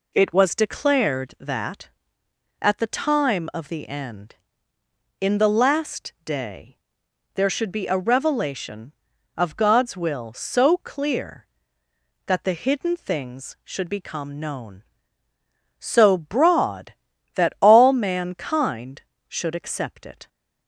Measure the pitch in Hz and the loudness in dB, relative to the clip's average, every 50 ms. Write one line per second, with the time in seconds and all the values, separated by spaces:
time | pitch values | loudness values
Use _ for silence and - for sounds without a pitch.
0 | _ _ _ - 196 - - 185 196 185 - - 220 - - - - 285 285 269 | _ _ _ 2 2 4 4 4 4 4 2 -2 -2 -2 -2 -2 0 2 2 2
1 | 220 156 135 131 131 127 - _ 143 143 135 117 104 127 196 _ - _ _ _ | 2 0 -2 -4 -6 -8 -12 _ -8 -6 -4 -4 -4 -6 -8 _ -18 _ _ _
2 | _ _ _ _ _ _ _ _ _ _ _ _ - 202 208 _ 226 - - - | _ _ _ _ _ _ _ _ _ _ _ _ 0 0 0 _ -4 -6 -4 -6
3 | - 294 302 294 294 262 214 175 165 160 - 165 156 - 170 156 - - 139 143 | -2 0 0 2 2 0 0 -2 -4 -6 -6 -8 -6 -6 -8 -8 -8 -8 -8 -8
4 | 139 123 110 101 104 107 - _ _ _ _ _ _ _ _ _ _ _ _ _ | -8 -8 -10 -12 -16 -18 -20 _ _ _ _ _ _ _ _ _ _ _ _ _
5 | _ _ _ _ 190 196 208 202 214 208 208 220 247 269 294 320 311 - - - | _ _ _ _ 0 0 2 4 2 2 4 4 4 4 2 0 -2 -6 -12 -12
6 | _ - _ _ _ - 147 139 123 107 95 73 - 117 _ _ _ _ _ _ | _ -14 _ _ _ -6 -4 -4 -4 -6 -8 -12 -16 -20 _ _ _ _ _ _
7 | _ _ _ _ _ _ _ - 196 196 - - 226 196 170 220 196 - 190 190 | _ _ _ _ _ _ _ 0 0 0 0 -2 -4 -4 -4 -6 -2 -2 -2 -2
8 | 180 220 240 269 262 311 285 247 180 143 139 - - - 110 107 110 139 _ _ | 2 2 0 2 2 0 0 0 -2 -4 -4 -8 -10 -12 -12 -12 -14 -16 _ _
9 | _ _ _ _ _ _ _ - 175 160 - - 220 208 214 240 - - - 185 | _ _ _ _ _ _ _ -4 -4 -4 0 0 2 4 4 4 2 0 -6 -4
10 | 170 165 147 127 117 113 110 - - - - 247 254 302 359 - _ - - - | -4 -4 -4 -4 -8 -10 -12 -12 -12 -2 2 4 4 4 4 2 _ -12 -8 -6
11 | 277 302 277 165 98 - - - _ _ _ _ _ _ _ _ _ _ _ _ | -4 -2 -2 -4 -6 -8 -14 -18 _ _ _ _ _ _ _ _ _ _ _ _
12 | _ _ _ _ _ - 185 175 _ 190 175 - - 254 285 277 - 339 349 - | _ _ _ _ _ -2 -2 0 _ -4 -4 -2 0 -2 -2 0 0 -4 -4 -4
13 | _ - 180 147 131 123 123 131 - - - _ _ - - - 185 170 - 170 | _ -4 -4 -4 -4 -8 -10 -12 -14 -16 -18 _ _ -10 -6 -6 -6 -4 -6 -8
14 | _ - - 151 143 143 143 147 156 156 143 131 117 107 95 95 _ _ _ _ | _ -8 -8 -8 -8 -6 -8 -8 -6 -6 -6 -8 -10 -12 -16 -18 _ _ _ _
15 | _ _ _ _ _ _ _ _ _ _ _ _ _ _ _ _ - - - 240 | _ _ _ _ _ _ _ _ _ _ _ _ _ _ _ _ -12 0 4 6
16 | 220 202 190 175 156 _ - 240 302 349 349 277 151 107 98 95 98 - - _ | 6 6 6 2 -2 _ 2 4 4 4 4 4 0 0 -4 -8 -14 -18 -20 _
17 | _ _ _ _ _ _ _ - 180 165 - _ - 208 220 233 254 262 269 254 | _ _ _ _ _ _ _ 0 0 0 0 _ 8 10 10 10 10 8 4 2
18 | 214 190 180 180 180 180 180 - - - 311 311 277 185 123 110 120 131 139 - | 0 -2 -2 -2 -4 -4 -6 -8 -6 -4 -2 0 0 0 -2 -6 -8 -12 -14 -16
19 | _ _ _ _ _ _ - - - 165 156 175 - - - - 165 123 _ - | _ _ _ _ _ _ -8 -4 -4 -4 -4 -6 -8 -8 -6 -6 -6 -6 _ -14
20 | - - 64 _ - _ _ _ _ _ _ _ _ | -18 -18 -16 _ -20 _ _ _ _ _ _ _ _